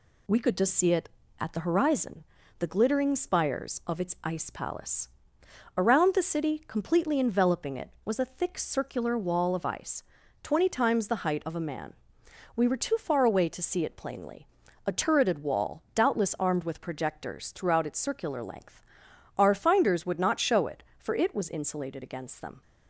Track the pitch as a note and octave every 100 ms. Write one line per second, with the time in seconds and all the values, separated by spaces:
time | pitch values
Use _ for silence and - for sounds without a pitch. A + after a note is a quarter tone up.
0 | _ _ - A3+ - F#3 G3 - F3 E3+
1 | - - _ - - E3 E3 F3 C#4+ B3+
2 | - - - _ - - E3 F#3 B3 C#4+
3 | C#4 C4+ - F3 D3+ A#2+ - - - E3
4 | F#3 - D#3+ E3 - - - - - -
5 | - - _ _ - - - - F#3+ C4+
6 | F#4 F#4 - D4+ D4+ D#4 - A3 - E4+
7 | D#4 C#4+ B3+ F#3+ F3+ F3 C#3+ C3 - -
8 | - A3 B3+ - F4+ - - - C4+ B3+
9 | A#3 A#3+ F3+ F3 F3+ F3+ C#3 - - -
10 | - _ _ _ - D#4 F4+ - A#3 A#3
11 | G#3 G#3+ E3 D3+ E3 E3 D#3 B2+ D2 -
12 | _ _ - - - - A#3+ B3 - A4
13 | - D4 B3 F#3+ E3 - - F#3 D#3 -
14 | C#3+ A#2 D#2+ - - _ - _ - F#3
15 | - D#4 G3+ D3+ D3 G#2+ G#2 D#3+ _ -
16 | B3 - G3 - F#3 F3+ E3 D#3 - D3+
17 | D#3 - B2 D2 - - F3+ E3 D#3 -
18 | - C4+ D#3+ B2+ G#2+ - - - _ -
19 | - - - - G3+ G3 E4 G4 B3 F3
20 | F3+ E3 F#3 - - A3 A#2 - - -
21 | - - F4 A3 D#3+ D#3 D3 D3+ C3+ C3+
22 | B2 B2+ B2+ - D2 C3+ _ _